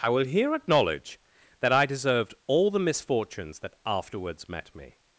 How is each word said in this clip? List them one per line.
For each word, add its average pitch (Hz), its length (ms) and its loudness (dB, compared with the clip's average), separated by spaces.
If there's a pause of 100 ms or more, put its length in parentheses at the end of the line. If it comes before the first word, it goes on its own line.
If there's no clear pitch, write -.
I 117 60 2
will 127 160 2
here 220 300 0
acknowledge, 117 640 0 (400)
that 123 120 2
I 139 140 6
deserved 131 480 0 (140)
all 175 240 4
the 202 80 -2
misfortunes 113 800 -2
that - 160 -12 (100)
afterwards 92 600 -6
met - 260 -12
me. 69 260 -20 (180)